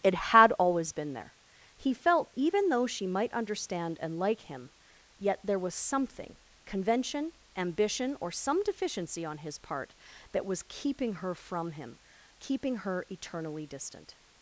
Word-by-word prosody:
It 190 -1 +6
had 225 +3 +10
always 175 -3 +2
been 150 -2 -6
there. - - -12 0.4
He 270 -2 0
felt 330 +6 +3
even 355 +8 +3
though 250 -4 +3
she 200 -5 -3
might 195 +6 -1
understand 195 -7 -3
and 165 0 -5
like 210 +4 +1
him, 130 -3 -14 0.5
yet 200 -1 0
there 195 -1 +1
was 180 -2 -3
something, 270 -2 +1 0.3
convention, 245 - -1 0.2
ambition, 210 - 0
or 175 - -5
some 280 - +2
deficiency 350 - -2
on 155 -1 -7
his 150 -1 -8
part, - - -8 0.4
that - - -2
was 190 -2 -2
keeping 270 -5 -3
her 180 0 -5
from 170 0 -6
him, 155 -1 -14 0.4
keeping 270 -2 -3
her 185 -4 -4
eternally 160 -5 -8
distant. 140 -2 -9
195 Hz, 155 wpm, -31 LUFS, 170-255 Hz, 0.5 s, had